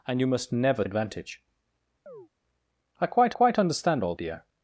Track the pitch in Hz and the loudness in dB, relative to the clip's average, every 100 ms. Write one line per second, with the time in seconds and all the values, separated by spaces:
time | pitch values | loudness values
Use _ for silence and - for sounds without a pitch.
0 | - 127 131 123 - 120 131 131 95 107 | -4 0 0 0 -2 0 2 2 0 -2
1 | 104 90 - - _ _ _ _ _ _ | -4 -8 -12 -18 _ _ _ _ _ _
2 | 605 466 349 _ _ _ _ _ _ _ | -20 -18 -20 _ _ _ _ _ _ _
3 | 180 - 247 - 240 226 185 147 175 147 | 0 4 2 4 2 4 0 0 0 0
4 | 90 85 82 - _ _ | -2 -4 -8 -8 _ _